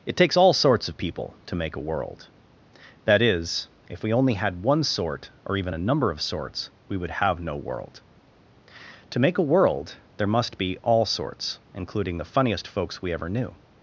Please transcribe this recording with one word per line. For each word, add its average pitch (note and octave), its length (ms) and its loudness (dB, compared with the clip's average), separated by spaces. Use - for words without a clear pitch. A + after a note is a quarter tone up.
"It A2+ 120 -6
takes F3 180 4
all F3+ 180 8
sorts C3 360 2
of D#2+ 80 -12
people - 480 -6
to - 100 -6
make D#2+ 200 -4
a C#2 100 -8
world." C#2+ 440 -6
That G#2 160 6
is, F2 480 0
if - 160 -10
we G#2+ 80 0
only B2+ 220 4
had F#2 300 -2
one C#3+ 200 2
sort E2 460 -4
or G2 120 0
even F2+ 180 -2
a E2+ 120 -4
number B2 260 2
of D2+ 100 -8
sorts - 500 -8
we G2+ 100 -6
would F2 220 -6
have F2+ 220 0
no D#2 160 -6
world. B1+ 440 -10
To - 80 -2
make E3+ 200 4
a D#3+ 100 0
world A2+ 480 2
there G#2 100 0
must A2+ 300 0
be F#2 260 -4
all A2+ 220 2
sorts, - 540 -6
including F#2 420 -4
the D#2+ 180 -10
funniest B2 340 2
folks - 340 -4
we F2+ 100 -2
ever D#2+ 160 -4
knew. A2 280 -4